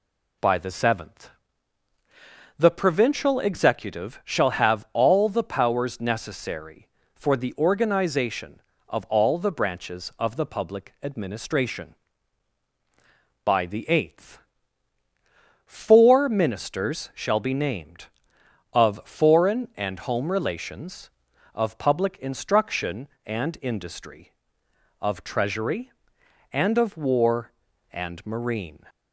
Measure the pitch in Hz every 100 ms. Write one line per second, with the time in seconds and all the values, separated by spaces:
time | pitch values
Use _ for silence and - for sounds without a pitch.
0 | _ _ _ _ 101 92 92 - - 98
1 | 78 _ - _ _ _ _ _ _ _
2 | _ _ - - - - 160 - 190 165
3 | 247 285 277 269 208 180 143 120 101 85
4 | 98 - - - 135 117 113 110 - 117
5 | 131 190 214 214 226 - 120 120 123 -
6 | 117 113 - 98 - 82 78 78 _ _
7 | _ _ 147 131 123 - 160 196 214 196
8 | 180 139 123 - 80 80 _ _ _ 110
9 | 95 107 110 170 190 156 101 90 - 90
10 | - - 113 123 151 - 87 98 - _
11 | 143 131 95 110 - 151 127 - 80 _
12 | _ _ _ _ _ _ _ _ _ _
13 | _ _ _ _ 107 95 90 104 - 165
14 | 85 _ - - _ _ _ _ _ _
15 | _ _ _ _ _ _ _ - - 220
16 | 233 262 285 208 156 101 - 98 104 156
17 | - - - 107 117 135 147 101 78 85
18 | - _ _ _ _ _ _ 120 113 104
19 | - - 156 160 185 233 247 - 98 92
20 | - 123 151 190 120 85 - 82 170 -
21 | - _ _ _ _ - 110 - 147 151
22 | 185 - 135 131 - 208 208 - 92 95
23 | 143 _ - 110 147 160 131 110 87 -
24 | 76 71 87 _ _ _ _ _ _ _
25 | 101 101 - - 101 101 113 202 254 _
26 | _ _ _ _ _ 135 185 226 226 165
27 | 143 127 117 117 117 _ _ _ _ 87
28 | 87 85 107 113 120 113 85 71 - _
29 | _